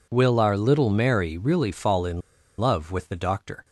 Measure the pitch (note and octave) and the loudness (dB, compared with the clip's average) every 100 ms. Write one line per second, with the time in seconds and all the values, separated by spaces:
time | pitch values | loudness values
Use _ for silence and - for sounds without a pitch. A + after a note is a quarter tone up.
0 | _ A#2+ B2+ A#2 G#2+ G2+ A2 D3 A#2+ G2+ | _ 2 4 4 2 2 2 2 2 2
1 | B2 A2+ E2+ E2 A#2 F3 A2+ - G#2+ F#2 | 2 0 -2 -4 -2 -2 -2 -2 -2 0
2 | F2 E2+ - _ _ - B2 F#2+ D#2 F#2 | -2 -6 -10 _ _ -4 -2 -2 -2 -8
3 | - F2+ F2+ G2 - - _ | -6 -6 -4 -4 -8 -18 _